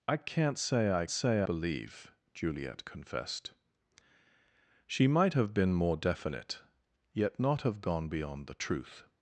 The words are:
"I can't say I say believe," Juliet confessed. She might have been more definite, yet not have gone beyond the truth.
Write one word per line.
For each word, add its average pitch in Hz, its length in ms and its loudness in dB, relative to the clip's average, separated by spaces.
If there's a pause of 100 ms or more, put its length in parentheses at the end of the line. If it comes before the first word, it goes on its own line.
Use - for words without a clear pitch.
"I 151 100 0
can't 151 400 0
say 110 340 2
I 85 180 2
say 110 360 2
believe," 80 640 -4 (220)
Juliet 71 500 -4
confessed. - 680 -8 (1300)
She - 220 2
might 170 260 4
have 110 200 2
been 95 200 4
more 85 220 4
definite, 78 680 -4 (520)
yet 104 260 -2
not 139 220 0
have 107 200 -2
gone 82 260 -2
beyond 73 400 -6
the 65 60 -14
truth. - 500 -6 (180)